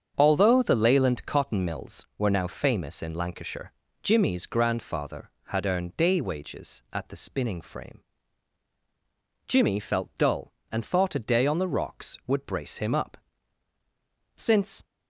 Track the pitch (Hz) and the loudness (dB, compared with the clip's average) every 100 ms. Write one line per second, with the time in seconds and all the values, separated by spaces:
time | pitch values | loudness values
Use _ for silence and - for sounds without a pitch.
0 | _ - 147 151 214 254 240 120 113 135 | _ 2 4 6 4 4 4 4 4 4
1 | 131 123 - 143 139 101 90 76 - - | 4 0 0 -2 0 -2 -2 -4 -6 -8
2 | - - 104 98 90 - 143 107 73 - | -8 -2 0 2 0 -2 0 0 -2 -4
3 | 82 80 87 - - - - _ _ _ | -4 -4 -4 -6 -10 -10 -14 _ _ _
4 | - 226 147 87 - 117 117 117 - 78 | 0 2 2 0 -2 0 0 0 -4 -6
5 | 71 73 - _ - 95 95 90 87 - | -6 -12 -14 _ -6 -2 0 -2 -4 0
6 | 170 190 101 76 73 - - - _ 101 | 0 0 -2 -6 -8 -10 -8 -10 _ -8
7 | - - - - 123 87 - - - - | -6 -6 -4 -2 -4 -4 -8 -12 -14 -18
8 | _ _ _ _ _ _ _ _ _ _ | _ _ _ _ _ _ _ _ _ _
9 | _ _ _ _ - 262 170 101 - 95 | _ _ _ _ 0 4 4 0 0 -2
10 | 92 - 143 82 - _ _ 113 - 180 | -2 0 2 2 -4 _ _ -6 0 0
11 | 190 135 - 120 139 160 185 120 73 - | 2 -2 0 2 2 0 0 -2 -2 -6
12 | - - - 139 - 90 73 - 107 143 | -8 -8 -2 -4 -2 -4 -4 -4 -2 -2
13 | - - _ _ _ _ _ _ _ _ | -4 -12 _ _ _ _ _ _ _ _
14 | _ _ _ - - 214 190 - - _ | _ _ _ -2 2 2 2 -2 -4 _